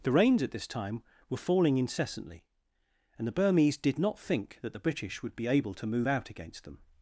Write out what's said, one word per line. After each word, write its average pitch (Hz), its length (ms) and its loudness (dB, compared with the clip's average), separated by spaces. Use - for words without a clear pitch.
The 131 80 0
rains 214 300 6
at 127 100 -2
this 104 160 -8
time 107 360 -6
were 127 80 -4
falling 170 400 2
incessantly, 107 680 -4
and 117 100 -4
the 113 40 -4
Burmese 175 440 4
did - 220 0
not 190 200 0
think - 440 -6
that 113 100 -6
the 104 80 -16
British - 420 -6
would 117 140 -8
be 113 100 -6
able 123 280 0
to - 120 -8
move 117 220 0
out 135 240 -2
against - 340 -14
them. 71 160 -16